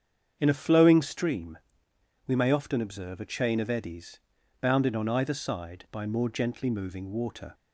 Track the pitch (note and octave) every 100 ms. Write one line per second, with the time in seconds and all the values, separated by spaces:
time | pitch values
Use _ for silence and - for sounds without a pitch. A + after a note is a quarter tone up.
0 | _ _ _ _ D3 C#3 - D#3+ E3 E3
1 | C#3+ - F3 A2 E2 D#2+ _ _ _ _
2 | _ _ - B2+ B2+ C#3+ - C3 G#2+ G2
3 | F#2 F#2 G#2+ - A#2+ A2+ A2 A#2 F#2+ E2+
4 | - - _ _ _ _ B2+ C3+ C3 A2
5 | A2 B2 C#3 C#3+ - G2 E2+ F#2 - G#2+
6 | G#2+ A2+ A#2+ A2+ A#2+ A#2+ C3 G#2+ F#2+ F2+
7 | F#2+ G#2+ A#2+ - D#2 - _